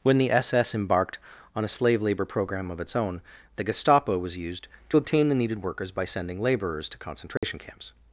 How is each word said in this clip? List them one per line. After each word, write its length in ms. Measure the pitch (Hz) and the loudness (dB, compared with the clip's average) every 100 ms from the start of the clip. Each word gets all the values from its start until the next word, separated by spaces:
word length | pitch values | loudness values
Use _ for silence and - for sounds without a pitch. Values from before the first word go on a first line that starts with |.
When 140 | - 135 | 4 4
the 140 | 127 | 4
S 200 | 117 - | 2 4
S 220 | 123 120 | 0 2
embarked 460 | 113 95 92 92 - - - - | -2 2 2 2 -6 -18 -20 -10
on 80 | 110 | -4
a 60 | 107 | -4
slave 320 | - 120 117 | 0 2 2
labor 240 | 104 95 | 0 0
program 460 | 95 107 95 95 92 | -2 -2 -2 -4 -6
of 80 | 85 | -6
its 160 | 85 | -4
own, 260 | 127 104 90 - - - | -2 -4 -6 -12 -20 -14
the 80 | - | -6
Gestapo 540 | 98 113 - 143 131 92 | -4 0 4 4 4 -2
was 180 | 90 | -2
used 320 | 90 85 90 - - - | -6 -8 -10 -14 -20 2
to 80 | |
obtain 320 | 156 151 151 151 | 2 4 2 4
the 80 | |
needed 260 | 135 117 110 | 2 0 -2
workers 300 | 92 - 95 | -4 -6 -6
by 140 | 95 | -4
sending 340 | 92 - 87 90 | -4 -4 -6 -2
laborers 500 | 120 123 95 78 78 | 0 0 -2 -4 -8
to 60 | - | -10
concentration 640 | - 73 - - - 78 | -12 -12 -8 -6 -6 -8
camps. 340 | - - - _ _ | -14 -18 -20 _ _